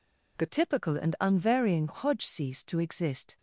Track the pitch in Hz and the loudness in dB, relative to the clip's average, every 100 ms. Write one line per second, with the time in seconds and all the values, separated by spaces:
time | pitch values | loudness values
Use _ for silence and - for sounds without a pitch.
0 | _ _ _ - 160 - 339 269 - 147 | _ _ _ -4 -2 2 2 0 0 0
1 | 160 - 196 190 202 254 233 165 156 - | 0 0 2 2 4 2 2 2 0 -2
2 | 277 254 - - 135 131 - 165 165 - | -2 -2 -2 -4 -4 -6 -4 -2 -2 -2
3 | 165 135 - - | -2 -2 -8 -16